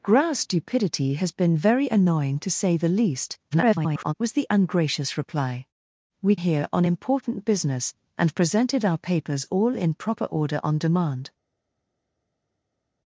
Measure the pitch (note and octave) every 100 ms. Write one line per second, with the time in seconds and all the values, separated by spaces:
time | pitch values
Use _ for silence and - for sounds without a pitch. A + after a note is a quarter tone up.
0 | - A#3+ E4 C4+ - E3+ - - G3 -
1 | C3+ C#3+ F3+ - F3 D#3+ G3+ B3 C#4+ A3
2 | F3+ D#3+ C#3 C#3+ F#3+ - F#3+ E3 E3 F#3+
3 | A3 C3 - - _ D#3 A#3+ G#3 D#3 D3
4 | - D3+ A3+ - - G#3 F3+ F3+ D3+ -
5 | C#3 - - D#3 C3 B2 - _ _ _
6 | _ _ F#3+ G3+ F3 D3+ D3 F3+ F3 F3
7 | - C4+ - G3+ - G3+ D3 C3 - -
8 | _ - E3+ - E3+ G#3 B3 C4+ G3+ D#3+
9 | - F3 - C#3 - F#3 A#3 B3+ E3+ D#3
10 | - A3 - D#3+ D3+ D3 - D3+ D#3+ F3
11 | E3 B2+ C3+ _ _ _ _ _ _ _
12 | _ _ _ _ _ _ _ _ _ _
13 | _